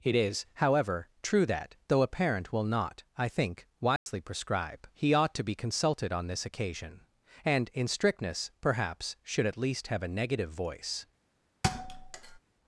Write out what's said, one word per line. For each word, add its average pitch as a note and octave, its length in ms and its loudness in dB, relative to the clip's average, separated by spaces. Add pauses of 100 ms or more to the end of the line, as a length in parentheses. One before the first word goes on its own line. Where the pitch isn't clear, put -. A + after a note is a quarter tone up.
"It B2 120 2
is, G2+ 300 2 (100)
however, B2+ 540 2 (120)
true G3+ 240 4
that, E2 300 -2 (120)
though C3+ 140 6
a C3 60 6
parent A#2+ 440 0
will A2 120 2
not, G#2+ 400 0 (140)
I A#2+ 120 0
think, F#2+ 380 -2 (120)
wisely A#2+ 400 0
prescribe, - 760 -4
he D3 200 2
ought D3+ 200 4
to A2+ 100 -4
be G#2 120 -2
consulted A#2 560 0
on F2 160 -2
this F2+ 180 -6
occasion; E2 560 -6 (420)
and, C3+ 300 2
in B2+ 120 0
strictness, - 640 0 (120)
perhaps, A2 600 -2
should - 220 0
at G2+ 120 -2
least C3 300 -2
have G2+ 140 -2
a F2+ 60 -2
negative G#2 440 -2
voice. - 540 -6 (1600)